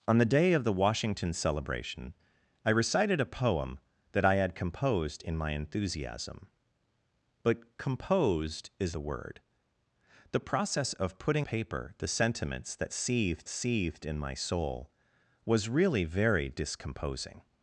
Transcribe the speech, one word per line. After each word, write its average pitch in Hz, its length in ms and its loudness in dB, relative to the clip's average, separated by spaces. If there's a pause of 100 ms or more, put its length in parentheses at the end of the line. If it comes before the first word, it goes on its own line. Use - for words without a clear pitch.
On 113 100 6
the 117 80 8
day 151 280 6
of 143 100 4
the 110 100 2
Washington 98 600 2
celebration 71 800 -2 (520)
I 110 60 4
recited 160 500 2
a 120 40 2
poem 78 540 0 (320)
that 95 140 2
I 95 100 6
had 95 200 0
composed 90 680 -2
in 82 140 -4
my 78 160 -2
enthusiasm. 73 960 -6 (960)
But - 360 0
"composed" 117 920 0 (100)
is 82 160 -2
the 80 80 -6
word. 71 400 -8 (920)
The 131 80 0
process 156 540 -2
of 92 240 -2
putting 151 280 0
paper 87 560 -4
the - 100 -4
sentiments 82 680 -2
that - 180 -6
seethed 110 560 -2
seethed 104 560 -2
in 76 140 -4
my 69 160 -6
soul 69 560 -4 (540)
was 107 240 2
really 139 360 2
very 87 440 2
discomposing. - 920 -8 (220)